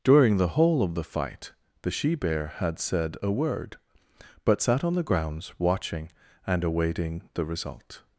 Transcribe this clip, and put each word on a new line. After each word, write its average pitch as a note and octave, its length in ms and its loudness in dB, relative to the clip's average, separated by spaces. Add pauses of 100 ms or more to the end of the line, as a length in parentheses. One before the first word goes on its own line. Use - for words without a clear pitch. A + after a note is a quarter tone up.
During C3 340 6
the F2+ 120 2
whole D#3+ 320 2
of E2+ 140 0
the E2+ 80 -2
fight - 500 -8 (300)
the - 80 -2
she D#3+ 240 -2
bear D#2+ 320 -2
had E2 320 -4
said E2 440 -4
a G2+ 80 0
word, A2 460 -4 (680)
but G#2+ 160 4
sat B2 200 2
on E3+ 120 -2
the F3+ 80 0
grounds D#2+ 560 -2
watching E2+ 520 -2 (360)
and F2+ 180 0
awaiting E2 720 -2
the E2 100 -2
result. - 580 -10 (160)